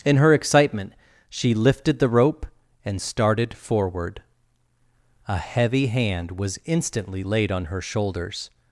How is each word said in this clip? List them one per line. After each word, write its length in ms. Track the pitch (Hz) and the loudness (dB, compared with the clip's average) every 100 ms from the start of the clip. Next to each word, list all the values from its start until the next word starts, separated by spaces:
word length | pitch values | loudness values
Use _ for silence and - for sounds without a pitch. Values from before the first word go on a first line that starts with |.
In 140 | 147 143 | 4 4
her 160 | 156 | 6
excitement 600 | 147 - 147 147 107 95 _ _ _ _ | 4 4 4 4 -2 -10 _ _ _ _
she 240 | - 127 | -4 0
lifted 460 | 110 120 131 - 135 | 4 4 2 -2 0
the 100 | 131 | 2
rope 380 | 120 139 156 - _ _ _ 101 | 4 4 0 -14 _ _ _ -8
and 160 | 95 | -8
started 520 | - - 110 107 117 | -8 0 0 2 -2
forward. 680 | - - 110 95 90 85 - _ _ _ _ _ _ _ _ _ _ - | -8 -2 0 0 -4 -8 -10 _ _ _ _ _ _ _ _ _ _ -6
A 80 | 92 | -6
heavy 520 | - 131 120 135 135 | -2 0 0 2 0
hand 520 | 123 110 87 85 92 | 0 0 -2 -6 -6
was 180 | 98 - | -6 -6
instantly 580 | - 165 - 117 98 95 | -2 -2 -2 -6 -6 -8
laid 320 | 95 110 101 | -2 0 0
on 140 | 92 85 | -2 -4
her 160 | 92 | -8
shoulders. 680 | - 110 101 90 92 - - _ _ | -6 -4 -4 -4 -8 -10 -16 _ _